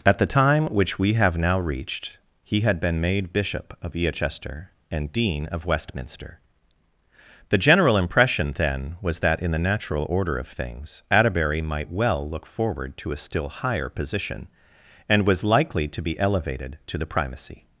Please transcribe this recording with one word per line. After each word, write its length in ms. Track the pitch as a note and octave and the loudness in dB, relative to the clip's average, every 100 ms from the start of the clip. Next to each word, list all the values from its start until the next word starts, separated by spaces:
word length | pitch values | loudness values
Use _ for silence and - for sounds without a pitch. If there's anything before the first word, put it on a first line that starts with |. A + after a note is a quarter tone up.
At 140 | - G2+ | 4 4
the 80 | |
time 400 | G2 C#3 C3+ D3+ | 2 4 4 4
which 320 | D#3 G2+ F#2+ - | 2 0 0 2
we 160 | G2 | 0
have 240 | A2 G2 E2+ | 4 2 2
now 220 | E2+ F#2 | 2 2
reached 580 | F2 C2+ - - - - _ _ | 0 -4 -6 -10 -12 -16 _ _
he 180 | - G#2 | -2 2
had 180 | G#2+ F2 | 2 2
been 200 | F2 E2 | 0 0
made 320 | E2+ G2 F2+ | 0 0 0
Bishop 460 | G2+ G2 - - - | -2 -2 -6 -10 -12
of 100 | F2 | -8
Eochester 720 | D#2+ E2+ - D2+ - C2 C#2+ F#2 _ _ | 0 0 0 -4 -4 -10 -12 -16 _ _
and 220 | D#2 D2 | -4 -2
Dean 340 | A2+ A2+ D2 | 0 0 -2
of 220 | D2+ E2+ F2 | -4 -6 -2
Westminster. 720 | D2+ - - B1 - - - _ _ _ _ _ _ _ _ - - _ | -2 -2 -10 -10 -12 -14 -18 _ _ _ _ _ _ _ _ -20 -20 _
The 100 | G2+ | 2
general 380 | C3+ F#3 D#3 G#2 | 6 6 6 4
impression 540 | F2+ - B2 - D2 | 4 4 4 2 -2
then 420 | C#2 D2+ C2+ C#2 E2+ | 0 -2 -2 -8 -4
was 160 | F2+ D#2 | -4 0
that 240 | E2+ D#2+ | 0 2
in 80 | F2 | 0
the 80 | D#2+ | 0
natural 480 | F2+ G#2 - D2+ D2 | 0 -2 -2 -2 0
order 300 | F2+ F2+ B1+ | 0 0 -4
of 80 | - | -6
things 560 | - B1 A#1 D2 - _ | -8 -8 -8 -12 -14 _
Atterbury 500 | G2+ A2+ F2 D#2 D#2 | 4 4 2 0 0
might 300 | D#2 D2+ D2+ | -2 -4 -4
well 360 | F2+ A#2 D2+ D2 | -2 0 0 -2
look 200 | D#2+ - | -8 -10
forward 500 | - A2+ C#2 C2+ - | -4 -4 -2 -8 -8
to 140 | - | -6
a 60 | C#2+ | -6
still 320 | - - C#2+ | -4 -4 -4
higher 400 | - B2+ G2+ B1+ | -6 -4 -2 -4
position, 580 | - D2 G2+ - - - _ _ _ _ - - | -6 -4 -4 -6 -10 -12 _ _ _ _ -20 2
and 200 | G#2 G2 | 4 6
was 160 | F#2 | 4
likely 440 | G#2 A#2 D#3+ F2 D2 | 4 4 4 -2 -2
to 120 | - | -4
be 180 | E2 D#2 | -4 0
elevated 600 | G2+ G2 D2+ C2 C2 C#2 - | 2 2 -2 -6 -8 -12 -10
to 100 | D2+ | -6
the 80 | |
primacy. 640 | D#2 - C#2 B1+ - - _ _ | -2 -2 -2 -6 -10 -14 _ _